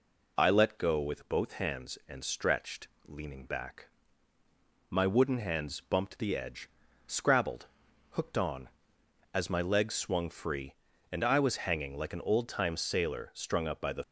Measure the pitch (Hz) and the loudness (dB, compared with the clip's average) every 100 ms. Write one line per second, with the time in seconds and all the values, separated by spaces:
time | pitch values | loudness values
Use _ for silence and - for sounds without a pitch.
0 | _ _ _ - 85 101 107 - 85 78 | _ _ _ 2 6 6 4 2 2 2
1 | 73 73 - 82 110 - 90 65 64 - | 0 -6 -2 -2 -2 -4 -4 -4 -10 -14
2 | - 67 - - 92 69 - - - _ | -12 -10 -8 -2 2 0 -2 -14 -16 _
3 | - 73 76 67 65 67 62 - - _ | -14 -10 -10 -10 -6 -6 -6 -14 -20 _
4 | _ _ _ _ _ _ _ _ _ 92 | _ _ _ _ _ _ _ _ _ 2
5 | 95 107 131 127 101 80 76 - _ 95 | 4 4 4 2 -2 -2 -4 -10 _ 0
6 | 98 - 104 71 64 - - _ _ _ | 0 -4 -2 -2 -4 -12 -16 _ _ _
7 | - - - 131 101 58 - _ _ _ | -8 -2 4 4 2 -6 -14 _ _ _
8 | _ - 160 120 87 67 64 _ _ _ | _ -6 -2 0 0 -2 -12 _ _ _
9 | _ _ _ 95 90 87 87 101 110 - | _ _ _ -4 0 -2 2 2 2 -2
10 | - 90 85 - 85 69 67 _ _ _ | 0 0 0 -4 -4 -4 -6 _ _ _
11 | _ 87 117 139 139 - - 82 69 69 | _ -2 2 4 2 0 -2 -2 -2 -6
12 | 78 82 - 110 117 - 90 82 - 95 | -6 -4 2 2 0 -2 -2 -2 -2 0
13 | 82 62 57 - - 87 80 - 71 71 | 0 -2 -8 -12 -2 0 0 -2 -4 -4
14 | - | -8